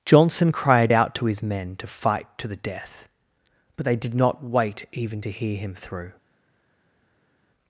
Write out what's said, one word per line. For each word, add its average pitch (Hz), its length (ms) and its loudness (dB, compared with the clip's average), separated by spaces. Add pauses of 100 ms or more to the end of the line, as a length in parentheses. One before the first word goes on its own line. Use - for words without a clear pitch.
Johnson 160 460 6
cried 120 420 4
out 113 240 2
to - 100 -4
his 107 180 -2
men 98 340 -6
to - 100 -14
fight - 400 -4 (120)
to - 80 -10
the 101 100 -8
death, - 520 -14 (680)
but 143 80 -8
they 123 120 2
did 117 180 -6
not 127 280 2
wait 117 500 -2
even 110 280 -6
to 104 100 -8
hear 104 260 -6
him 98 160 -8
through. 90 380 -14 (1600)